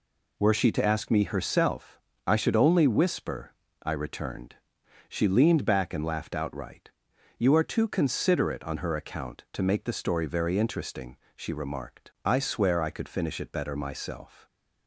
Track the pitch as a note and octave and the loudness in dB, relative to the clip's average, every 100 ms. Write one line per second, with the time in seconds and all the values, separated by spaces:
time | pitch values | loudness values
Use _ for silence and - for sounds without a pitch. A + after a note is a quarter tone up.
0 | _ _ _ _ G#2 G#2+ A#2 A2+ G#2 G#2+ | _ _ _ _ 2 4 2 2 0 0
1 | - A2 G2 G2 - - E3 B1+ - _ | 2 2 2 -2 0 0 0 -2 -12 _
2 | _ _ - G#2+ - G#2+ C#3+ F3+ D3 A2 | _ _ 0 2 2 4 4 6 4 4
3 | F3 - - B1+ - _ _ _ D#2 D2+ | 0 -2 -8 -8 -10 _ _ _ -4 -4
4 | D2 - C#2 A1 B1 - _ _ _ - | -4 -6 -8 -8 -14 -20 _ _ _ -20
5 | _ - G2+ G2 D#3+ E3 G#2+ G2 F#2 D#2+ | _ -2 2 6 6 4 2 0 0 -2
6 | D#2+ D#2+ - D#2+ D#2+ C#2+ C2 - - _ | -2 -4 -6 -6 -6 -8 -12 -14 -20 _
7 | _ _ _ _ B2 D#3 D#3 - A3+ - | _ _ _ _ 4 4 2 0 0 0
8 | C#3 - - E3+ F2 B1 E2 D#2 E2+ D#2 | 0 0 0 2 0 -2 -6 -4 -2 -4
9 | - E2 C2 A#1 _ - F#2 G#2 - - | -4 -8 -8 -10 _ -2 0 0 -2 -6
10 | - E2+ D#2+ E2+ E2+ F#2 A2+ F#2+ - - | -2 -2 0 -2 0 0 0 -4 -8 -10
11 | B1+ C2 _ - - D2+ C#2 C#2 A#1+ - | -12 -16 _ -12 -8 -6 -4 -6 -8 -16
12 | - _ F#2+ C3 - - G2 F2 D#2 - | -20 _ -2 0 -2 0 2 2 -2 -4
13 | D2 - E2 - C#2+ D#2 C#2+ C#2+ C#2+ C#2 | -6 -2 -4 -4 -6 -4 -4 -4 -6 -8
14 | - B1+ - - _ _ _ _ | -10 -10 -14 -20 _ _ _ _